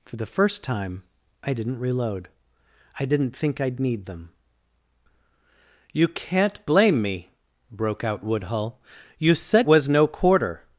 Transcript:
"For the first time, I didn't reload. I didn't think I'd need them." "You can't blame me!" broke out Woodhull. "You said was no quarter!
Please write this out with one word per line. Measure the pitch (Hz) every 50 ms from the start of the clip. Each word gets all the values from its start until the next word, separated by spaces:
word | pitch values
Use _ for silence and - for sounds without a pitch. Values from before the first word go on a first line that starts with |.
| _
"For | - -
the | 113 113
first | - - - 196 202 - - -
time, | - 123 104 98 92 90 95 _ _ _ _ _ _ _ _ -
I | 139 135
didn't | 117 107 117 131 113
reload. | 123 127 127 127 120 113 101 95 87 - _ _ _ _ _ _ _ _ _ _ _ _ _ -
I | 143
didn't | 131 147 143 143 123 123
think | - 160 151 131 -
I'd | 139 131 127 127
need | 135 131 120 104 95
them." | 95 90 82 82 82 _ _ _ _ _ _ _ _ _ _ _ _ _ _ _ _ _ _ _ _ _ _ _ _ _ _ _ _ _ _ _ _
"You | _ - 165
can't | 165 - - - - 180 185 196 208 - - _
blame | - 151 185 220 220 165 120
me!" | 104 101 95 87 87 _ _ _ _ _ _ _ _ _
broke | 110 101 110 110 104 - -
out | 113 107 95 -
Woodhull. | 107 110 107 95 92 117 107 107 117 - _ _ - - - - _ _
"You | _ 160 160 170
said | - - - - 220 247
was | 143 156 156 135
no | 135 147 147 156
quarter! | 151 - - - 180 190 180 123 90 82 - _ _ _